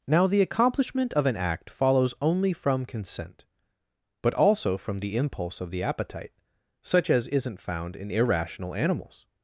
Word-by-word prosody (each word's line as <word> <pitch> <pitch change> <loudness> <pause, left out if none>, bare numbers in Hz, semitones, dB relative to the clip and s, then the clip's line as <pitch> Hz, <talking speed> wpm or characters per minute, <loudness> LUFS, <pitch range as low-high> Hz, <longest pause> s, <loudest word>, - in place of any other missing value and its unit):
Now 170 +6 +5
the 200 +1 +4
accomplishment 250 +4 +1
of 150 -1 +2
an 130 -5 +2
act 85 -2 -3
follows 130 -2 +3
only 180 +5 +2
from 135 -6 -1
consent, 110 -7 -9 0.8
but 120 - +2
also 200 - +3
from 100 +1 -6
the 100 +2 -3
impulse 95 -11 -3
of 90 -2 -7
the 90 0 -4
appetite, - - -5 0.5
such 180 -4 +2
as 120 -1 +3
isn't 130 -8 -2
found 85 +1 -6
in 100 +1 -9
irrational 90 -5 0
animals. - - -2
125 Hz, 160 wpm, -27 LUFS, -, 0.8 s, Now